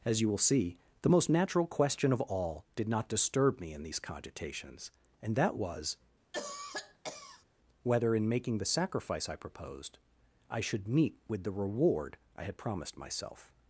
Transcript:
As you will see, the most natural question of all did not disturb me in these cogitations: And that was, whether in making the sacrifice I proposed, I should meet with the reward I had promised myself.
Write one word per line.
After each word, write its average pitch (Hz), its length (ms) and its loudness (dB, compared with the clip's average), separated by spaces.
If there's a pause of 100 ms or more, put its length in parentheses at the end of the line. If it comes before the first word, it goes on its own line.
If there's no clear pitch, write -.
As 113 160 2
you 110 100 4
will 101 100 0
see, 92 380 2 (260)
the - 60 6
most 170 200 6
natural 170 380 4
question 143 440 2
of 127 100 2
all 87 440 -2 (100)
did 107 140 -2
not 113 200 0
disturb 135 500 2
me 82 140 -8
in 73 100 -10
these 78 160 -6
cogitations: 71 880 -10 (320)
And 110 140 -2
that 151 200 2
was, 82 420 -6 (1800)
whether 117 320 4
in 110 160 2
making 120 300 0
the - 60 -2
sacrifice 131 600 -2
I 78 80 -6
proposed, - 640 -12 (520)
I 117 100 -2
should 104 280 -4
meet 135 300 2 (100)
with 101 160 -4
the 101 80 -2
reward 101 680 0 (180)
I - 80 -10
had 101 140 -6
promised 92 380 -6
myself. - 560 -10 (180)